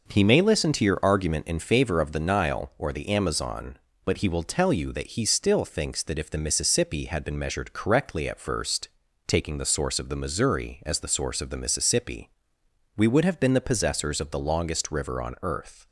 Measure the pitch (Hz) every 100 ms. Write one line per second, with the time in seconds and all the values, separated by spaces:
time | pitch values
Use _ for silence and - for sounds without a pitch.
0 | _ 110 101 139 202 214 165 143 104 87
1 | 95 101 87 78 - 82 - 117 123 82
2 | 76 78 82 101 78 58 - _ 76 71
3 | - 104 92 73 64 53 62 67 _ _
4 | - 95 101 82 82 - 185 110 67 71
5 | - - 110 - 196 202 95 - 71 -
6 | - 78 - 76 78 - 73 - - 76
7 | 65 80 71 73 69 - 64 - 92 123
8 | - 82 67 52 - 57 55 - - _
9 | _ _ - 87 76 73 67 - 67 -
10 | 65 71 69 80 135 78 60 64 - 80
11 | - - 65 - 65 65 62 - - 120
12 | - 58 - _ _ _ _ _ _ -
13 | 110 139 170 165 131 131 - 113 82 71
14 | 76 73 76 71 71 82 82 80 - 76
15 | 67 62 62 62 90 71 - - -